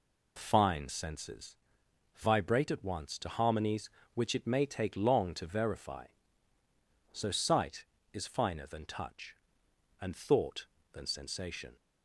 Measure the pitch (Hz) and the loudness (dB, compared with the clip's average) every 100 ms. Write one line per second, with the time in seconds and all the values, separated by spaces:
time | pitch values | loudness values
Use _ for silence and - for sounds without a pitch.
0 | _ _ _ - - 110 101 78 67 - | _ _ _ -14 4 6 6 2 -6 -6
1 | 80 78 - 53 - - _ _ _ _ | -6 -8 -10 -12 -16 -20 _ _ _ _
2 | _ - 110 107 90 120 151 - 98 85 | _ -2 4 4 6 2 2 -4 -2 -6
3 | 71 - - - 117 113 107 107 - _ | -6 -10 -8 2 4 4 2 0 -6 _
4 | _ - 117 123 113 127 143 - 107 95 | _ -2 0 0 0 0 0 0 -2 2
5 | 110 131 92 80 80 104 113 98 - 65 | 4 4 2 -4 -4 -2 -2 -2 -8 -12
6 | 64 _ _ _ _ _ _ _ _ _ | -12 _ _ _ _ _ _ _ _ _
7 | _ - 107 90 - 160 76 - - _ | _ -6 -4 -2 2 2 2 -8 -18 _
8 | _ 104 - - 110 78 69 80 76 - | _ -10 -6 -2 -2 -2 -10 -12 -10 -8
9 | 90 - - - _ _ _ _ _ _ | -10 -10 -18 -18 _ _ _ _ _ _
10 | 92 85 - 135 71 - - _ _ - | -8 -8 4 4 4 -8 -14 _ _ -8
11 | 69 - 67 - 90 - 64 62 _ _ | -6 -6 -8 -8 -6 -8 -12 -18 _ _